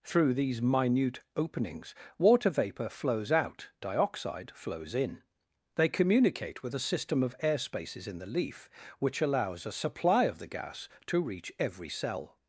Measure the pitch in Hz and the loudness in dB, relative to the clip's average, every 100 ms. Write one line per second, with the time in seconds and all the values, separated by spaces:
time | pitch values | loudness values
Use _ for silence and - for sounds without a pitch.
0 | - 170 147 127 139 117 123 131 127 127 | 2 4 4 4 0 2 2 4 4 4
1 | 131 - _ - 160 151 98 117 - - | 2 -2 _ -4 -2 -2 -4 -6 -14 -18
2 | - - 185 240 202 139 101 - 110 - | -20 2 6 6 4 2 -2 -4 -8 -2
3 | 139 113 107 160 120 - - _ 98 104 | 0 0 2 0 0 -8 -20 _ -4 0
4 | 196 - 90 87 87 - - 82 78 117 | 0 -2 -8 -8 -12 -10 -8 -6 -4 -2
5 | 123 85 _ _ _ _ _ - 160 - | -2 -4 _ _ _ _ _ 0 0 2
6 | 180 226 233 - 85 - 123 131 - 165 | 4 6 6 2 -8 -8 -6 -4 -2 -4
7 | - 143 127 - 156 147 - 101 82 98 | 0 0 0 0 0 0 -2 -6 -8 -10
8 | 92 87 92 147 127 - - - - - | -8 -8 -4 -4 -4 -8 -20 -20 -20 -4
9 | 135 - 147 135 101 87 110 - - - | -2 0 0 2 0 -4 -8 -4 -6 2
10 | 175 220 175 85 87 - - - - - | 4 6 4 -2 -10 -8 -8 -12 -16 -16
11 | - 175 147 101 - - 135 90 80 - | -2 -2 -2 -6 -10 -4 -4 -4 -10 -6
12 | 127 95 71 _ | -4 -4 -8 _